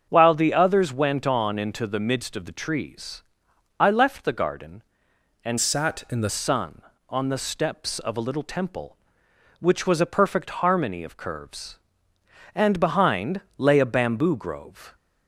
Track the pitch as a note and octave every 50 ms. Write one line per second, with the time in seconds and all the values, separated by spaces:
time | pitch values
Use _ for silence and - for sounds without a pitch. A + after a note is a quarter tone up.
0 | _ _ D3+ E3 D#3+ E3 D#3+ D3+ D#3+ D#3 A#2 D3+ F3+ F#3+ F#3+ G3 F#3 D3 B2+ B2+
1 | D3+ C#3 C#3 C#3 - C#3+ C3 A#2+ A2 G#2 G#2 G#2 G#2 G#2+ G2+ - A#2+ G2+ G#2 G#2
2 | G#2 A2+ B2+ B2+ - - - G#2 F2 F2+ D#2+ - - - D#3+ C#3 E2+ C2+ - -
3 | - - - - _ _ _ _ _ _ _ _ _ _ _ _ E3 G3+ G#3+ A3+
4 | B3+ C#4 - - _ D#3 B2 - F#2 D2+ C#2+ C2+ B1+ D#2 F2 G#2+ _ _ _ _
5 | _ _ _ _ _ _ _ _ _ A#2 A#2+ A#2 - - - C#3+ D3+ D#3+ - -
6 | - - B2+ A#2 G#2+ G2+ - - - - C#3 A#2+ F#2+ D#2 - - _ - _ _
7 | _ _ B2+ B2+ C3+ C3+ C3+ B2+ - - - - D#3 C3+ - _ - - - -
8 | - A2+ G#2+ A#2 A#2 B2 C3+ D3+ C#3 - - F3+ F#3+ F3 - - D2 C#2+ _ _
9 | _ _ _ _ _ _ _ _ _ _ _ _ D3 F3 F3+ - - F#3 F3+ D3+
10 | E3+ - - - G3+ - - F3+ - - - - - F3+ F#3 F3+ D3 G#2+ F2+ F2
11 | E2 D#2+ - - - F#2 D#2+ D2+ D2 C2+ - - - - - _ _ _ _ _
12 | _ _ _ _ _ _ _ - - - _ G3 G#3+ G#3 G3+ F3 F3+ E3 D#3 F#3+
13 | F#3+ D#3 A2 F2 G2 C3 F#3+ G3 _ _ _ - C3 C#3+ D3 C#3+ C3+ A#2+ A#2+ B2+
14 | A#2+ A#2 A#2 A2 D3 F3+ D#3 G#2+ - F2 D2 C#2+ D2 - - - - - _ _
15 | _ _ _ _ _